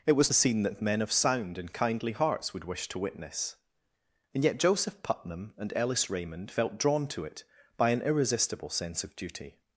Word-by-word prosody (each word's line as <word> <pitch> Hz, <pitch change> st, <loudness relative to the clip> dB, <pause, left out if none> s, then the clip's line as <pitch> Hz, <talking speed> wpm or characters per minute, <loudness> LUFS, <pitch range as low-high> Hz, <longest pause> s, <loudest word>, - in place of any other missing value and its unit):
It 155 Hz, -, +7 dB
was 145 Hz, 0 st, +5 dB
a -, -, +2 dB
scene 115 Hz, -6 st, +6 dB
that 100 Hz, -, -3 dB
men 105 Hz, 0 st, +1 dB
of 110 Hz, -1 st, -2 dB
sound 110 Hz, -9 st, +3 dB
and 85 Hz, -2 st, -9 dB
kindly 115 Hz, 0 st, -1 dB
hearts 155 Hz, +6 st, -1 dB
would -, -, -9 dB
wish -, -, -5 dB
to -, -, -6 dB
witness; -, -, -5 dB, 0.8 s
and 135 Hz, +2 st, -1 dB
yet 155 Hz, -, +3 dB
Joseph 200 Hz, +3 st, +2 dB
Putnam 90 Hz, +5 st, -6 dB
and 105 Hz, +1 st, -7 dB
Ellis 120 Hz, +1 st, +1 dB
Raymond 90 Hz, +1 st, -7 dB
felt 115 Hz, -2 st, -2 dB
drawn 145 Hz, +3 st, +2 dB
to 145 Hz, -, -6 dB
it 75 Hz, -, -11 dB, 0.3 s
by 115 Hz, 0 st, +4 dB
an 120 Hz, -, +1 dB
irresistible 140 Hz, -6 st, +1 dB
sense 85 Hz, -1 st, -2 dB
of -, -, -13 dB
duty. -, -, -11 dB
115 Hz, 195 wpm, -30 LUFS, 100-145 Hz, 0.8 s, It